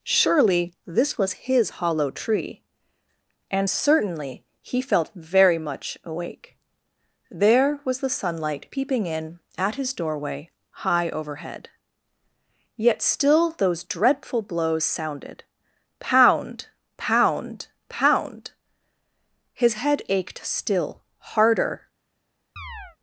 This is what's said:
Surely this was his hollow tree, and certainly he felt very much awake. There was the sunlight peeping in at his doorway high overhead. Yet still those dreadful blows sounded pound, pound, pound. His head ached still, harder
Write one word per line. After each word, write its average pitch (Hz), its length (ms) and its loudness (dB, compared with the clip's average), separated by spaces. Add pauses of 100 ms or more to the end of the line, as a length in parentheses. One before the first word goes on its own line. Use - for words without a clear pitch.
Surely 196 720 2 (100)
this 220 320 0
was 190 160 0
his 254 380 0
hollow 156 400 0
tree, - 520 -4 (880)
and 196 180 0
certainly 175 760 0 (160)
he 254 200 -2
felt 185 320 0
very 175 440 4
much 156 460 -8
awake. - 540 -10 (720)
There 254 540 4
was 254 160 -2
the 262 100 -2
sunlight 160 600 -4
peeping 262 360 -2
in 160 320 -6 (180)
at 196 180 -2
his 269 180 -6
doorway 147 580 -6 (200)
high 175 380 -2
overhead. 151 600 -8 (1080)
Yet 220 240 2
still 311 500 2
those 180 320 0
dreadful 233 600 0
blows 165 420 -2
sounded - 600 -8 (560)
pound, 214 680 4 (300)
pound, 220 680 0 (200)
pound. - 640 -2 (1000)
His 233 220 2
head 277 340 0
ached - 360 -4
still, - 560 -4 (180)
harder - 680 0 (1160)